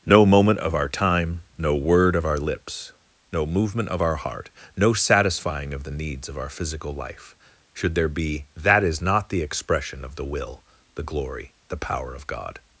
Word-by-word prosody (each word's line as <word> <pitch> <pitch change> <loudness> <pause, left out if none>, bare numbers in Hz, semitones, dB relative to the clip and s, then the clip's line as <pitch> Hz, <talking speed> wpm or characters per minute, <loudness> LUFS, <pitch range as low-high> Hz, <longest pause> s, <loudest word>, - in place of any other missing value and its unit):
No 105 +1 +9
moment 100 +2 +7
of 80 -3 -3
our 70 -2 0
time, 85 -1 0 0.2
no 75 -3 +1
word 90 +5 +4
of 85 -1 0
our 75 -1 0
lips, 75 +1 -6 0.4
no 75 - -1
movement 100 +6 -1
of 90 - -3
our 80 -1 +2
heart, 75 - -8 0.3
no 105 +4 +4
satisfying 85 -8 +2
of 70 - -10
the 70 - -10
needs 70 -3 -7
of - - -10
our 65 +2 -6
physical 80 -1 -7
life, 70 -3 -12 0.4
should 90 - -3
there 80 -2 +1
be 75 -1 -4
that - - +6
is 80 -2 0
not 100 +3 +1
the 90 -4 -1
expression 70 -2 -3
of 65 +4 -13
the - - -7
will, 70 +1 -8 0.3
the - - -7
glory, - - -7
the - - -7
power - - -6
of - - -16
God. - - -9
80 Hz, 190 wpm, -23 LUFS, 75-95 Hz, 0.4 s, No